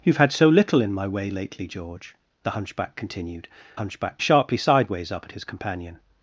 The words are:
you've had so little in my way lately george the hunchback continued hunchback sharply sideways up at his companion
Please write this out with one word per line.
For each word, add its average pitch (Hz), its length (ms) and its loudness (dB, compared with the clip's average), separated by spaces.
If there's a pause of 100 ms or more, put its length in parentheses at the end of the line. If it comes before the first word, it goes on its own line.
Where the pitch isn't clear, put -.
you've 156 140 4
had 143 140 6
so 160 180 6
little 165 320 6
in 101 140 0
my 98 120 -2
way 98 220 -4
lately 95 380 -8
george 87 480 -14 (260)
the 110 100 -4
hunchback - 440 -8
continued 85 520 -10 (280)
hunchback 98 440 -6
sharply 139 400 2
sideways 107 520 0
up 92 140 -8
at - 80 -20
his - 120 -14
companion 87 540 -10 (240)